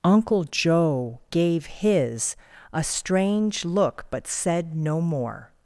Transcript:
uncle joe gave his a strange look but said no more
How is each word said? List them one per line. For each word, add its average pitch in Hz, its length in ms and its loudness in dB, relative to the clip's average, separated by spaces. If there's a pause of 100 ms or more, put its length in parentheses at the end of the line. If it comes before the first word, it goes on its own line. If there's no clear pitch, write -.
uncle 208 420 4
joe 147 720 0 (100)
gave 170 380 0
his 135 680 0 (380)
a 156 100 -2
strange 202 800 0
look 175 460 0
but - 180 -8
said 170 480 -2
no 156 240 -2
more 127 520 -4 (140)